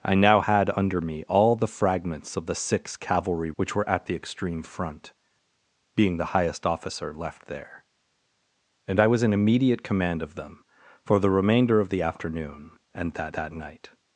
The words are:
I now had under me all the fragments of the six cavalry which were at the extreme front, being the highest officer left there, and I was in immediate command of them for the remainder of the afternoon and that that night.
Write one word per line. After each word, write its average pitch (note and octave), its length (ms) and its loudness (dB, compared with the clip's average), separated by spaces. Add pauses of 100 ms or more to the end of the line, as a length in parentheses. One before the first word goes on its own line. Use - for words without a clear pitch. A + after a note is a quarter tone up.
I F#2+ 120 2
now G2+ 260 8
had G2+ 380 2
under F#2+ 240 0
me D#2+ 260 -6
all G#2+ 300 4
the A#2 100 -2
fragments F2 680 -2
of E2+ 100 -6
the F2 80 -4
six - 400 -4
cavalry F2 640 -2
which F#2+ 180 -4
were G2+ 140 -2
at F#2 160 -2
the F#2 100 -4
extreme E2 480 -8
front, D#2 480 -10 (880)
being F#2+ 200 2
the E2 100 -2
highest F2 380 -2
officer D#2+ 480 -4
left D#2 340 -12
there, - 360 -14 (1040)
and F#2+ 100 0
I A2 100 6
was A2+ 140 4
in A2 120 4
immediate A#2 500 2
command F2 400 0
of D#2 120 -12
them - 280 -14 (400)
for G2+ 160 2
the F#2+ 120 2
remainder A2 500 4
of F#2+ 80 -4
the F#2+ 120 -2
afternoon D#2+ 720 -6 (240)
and E2+ 200 -6
that D#2 180 -8
that D#2+ 180 -6
night. D#2 400 -16 (240)